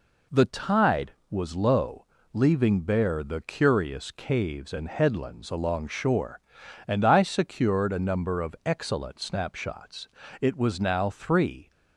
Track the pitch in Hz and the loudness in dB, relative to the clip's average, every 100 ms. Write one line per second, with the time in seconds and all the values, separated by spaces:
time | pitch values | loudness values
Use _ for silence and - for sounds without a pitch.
0 | _ _ _ 131 127 - - 208 196 80 | _ _ _ 2 4 0 0 4 4 2
1 | 69 _ _ 98 82 87 110 127 67 - | -4 _ _ -4 -4 0 4 4 2 -8
2 | _ _ _ 107 139 156 117 98 80 107 | _ _ _ 2 2 4 4 2 2 0
3 | 104 78 73 80 - - 147 117 78 67 | 2 -2 -4 -6 -8 2 4 4 0 -8
4 | - - - 131 90 71 69 78 80 - | -12 -14 -4 -2 -2 -4 -8 -8 -8 0
5 | 151 98 64 - - 85 85 85 78 - | 0 0 -8 -12 -8 -4 -2 -2 -4 -4
6 | 135 117 67 - _ - - - - 104 | 0 0 -2 -12 _ -20 -20 -16 -4 2
7 | 110 170 196 - 180 - 117 98 101 92 | 6 6 4 -2 -4 0 2 2 0 0
8 | 95 92 87 90 82 - 156 165 - 82 | -2 -2 -2 -2 -4 -6 -6 -6 -4 -6
9 | 65 - - 101 85 - - - - - | -6 -12 -6 -4 -6 -6 -10 -10 -16 -18
10 | - _ - - 131 135 120 87 101 90 | -18 _ -20 -2 -2 0 -2 0 0 2
11 | 101 - - 175 120 65 - _ _ | 0 -4 0 2 2 -4 -20 _ _